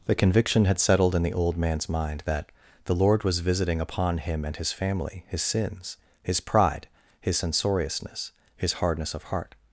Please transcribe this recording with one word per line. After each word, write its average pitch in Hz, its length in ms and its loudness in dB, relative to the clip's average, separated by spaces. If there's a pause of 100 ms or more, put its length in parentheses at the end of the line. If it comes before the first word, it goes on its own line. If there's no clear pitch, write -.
The 110 100 2
conviction 104 500 4
had 95 140 2
settled 92 340 4
in 85 100 2
the 85 100 -2
old 85 240 0
man's 80 300 -2
mind 78 380 -4
that 76 260 -4 (340)
"the 90 100 0
Lord 101 280 4
was 90 160 0
visiting 87 400 0
upon 87 380 -2
him 80 260 -4
and 73 120 -6
his - 160 -6
family 95 560 -4
his - 160 -6
sins, 92 540 -4 (260)
his 92 160 -2
pride, 85 480 2 (320)
his - 180 -2
censoriousness, - 960 -2 (260)
his 90 160 -2
hardness 80 400 -2
of 78 120 -8
heart." - 300 -6 (180)